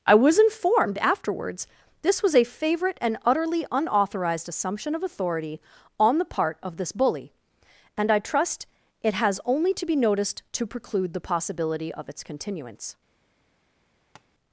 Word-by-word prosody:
I 205 - +9
was 290 - +7
informed 435 - +4
afterwards 370 - -1 0.3
this 380 +4 +2
was 390 -5 +3
a 250 -3 +8
favourite 325 +9 -2
and 225 -2 -1
utterly 325 +5 +1
unauthorized 200 - 0
assumption 205 - -4
of 325 - -6
authority 165 - -4 0.4
on 220 +7 +5
the 355 - +1
part 160 - -2
of 180 -3 -8
this 185 -3 -4
bully, 260 +5 0 0.6
and 210 +1 -1
I 215 - +6
trust 285 +10 -1 0.4
it 220 -1 +2
has 200 -1 +1
only 310 +10 +2
to 355 - -5
be 330 -2 0
noticed 205 -6 +1
to 235 - -1
preclude 200 -6 -4
the 185 - -5
possibility 165 -2 -3
of - - -11
its - - -11
continuance. 150 - -9
215 Hz, 150 wpm, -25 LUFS, -, 0.6 s, I